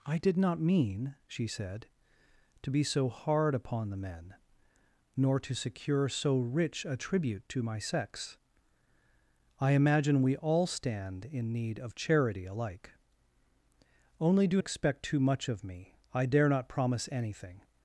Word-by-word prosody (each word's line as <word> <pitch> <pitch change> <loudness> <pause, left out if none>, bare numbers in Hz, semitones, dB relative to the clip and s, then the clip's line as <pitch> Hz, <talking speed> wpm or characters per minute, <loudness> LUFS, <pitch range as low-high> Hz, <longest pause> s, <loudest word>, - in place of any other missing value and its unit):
"I 150 +3 -1
did 190 +1 +2
not 180 -3 +3
mean," 140 - +1
she 120 - -5
said, 105 0 -8 0.8
"to 135 - -5
be 145 +2 +3
so 135 -2 +1
hard 150 +5 +1
upon 115 -4 -4
the 100 - -7
men, 95 -1 -11 0.8
nor 135 0 +3
to 130 - -6
secure 140 +3 -1
so 135 +2 +1
rich 145 +7 -1
a 135 - -4
tribute 125 - -2
to 130 - -3
my 110 -2 -4
sex. - - -5 1.2
I 135 0 +3
imagine 145 0 +5
we 130 +1 +4
all 160 +3 +2
stand 100 - -5
in 120 -4 -5
need 115 -2 -4
of 120 -4 -10
charity 120 - +2
alike. 100 -1 -8 1.3
Only 190 +5 +5
do 190 +1 +3
expect 150 -7 0
too 150 - 0
much 135 0 +2
of 105 -6 -4
me. 90 0 -14 0.2
I 125 +1 +1
dare 145 +3 +6
not 130 -2 +1
promise 125 -4 -1
anything. 105 -6 -7
130 Hz, 150 wpm, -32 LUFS, 110-150 Hz, 1.3 s, dare